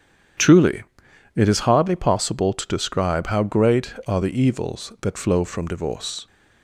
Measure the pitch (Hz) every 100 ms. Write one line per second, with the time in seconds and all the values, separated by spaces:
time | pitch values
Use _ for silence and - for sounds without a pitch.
0 | _ _ _ - - 175 113 - - _
1 | _ _ _ - 104 104 - 123 180 180
2 | - 92 - 107 92 - - - - -
3 | 92 82 - 107 104 107 113 120 - -
4 | - 95 92 120 131 - 82 80 - -
5 | 98 - 107 90 87 - 85 87 78 58
6 | - - - _ _ _